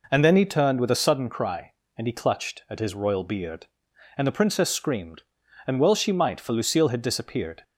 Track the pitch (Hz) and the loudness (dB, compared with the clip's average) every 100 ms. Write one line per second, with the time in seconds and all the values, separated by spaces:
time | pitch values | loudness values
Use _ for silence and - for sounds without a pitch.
0 | - 139 156 190 196 156 143 131 120 120 | 0 4 6 6 4 2 2 2 0 2
1 | - 143 120 - 107 85 - _ _ - | 2 2 -2 -4 -4 -6 -12 _ _ -6
2 | 117 117 139 104 - - _ 104 110 101 | -6 0 0 0 -6 -12 _ -6 -6 -2
3 | 104 98 90 104 85 82 - _ _ _ | -2 -2 -4 -6 -6 -10 -16 _ _ _
4 | - - 139 - 208 - 175 - - 117 | -14 -4 -4 0 0 2 -2 -2 -4 -6
5 | 85 80 _ _ _ - - 131 165 214 | -8 -18 _ _ _ -12 -4 2 2 2
6 | - 185 147 92 - 117 110 160 151 120 | 0 0 -2 -4 -4 -2 0 2 2 0
7 | 120 - - 131 82 82 _ | -4 -6 -6 -6 -6 -10 _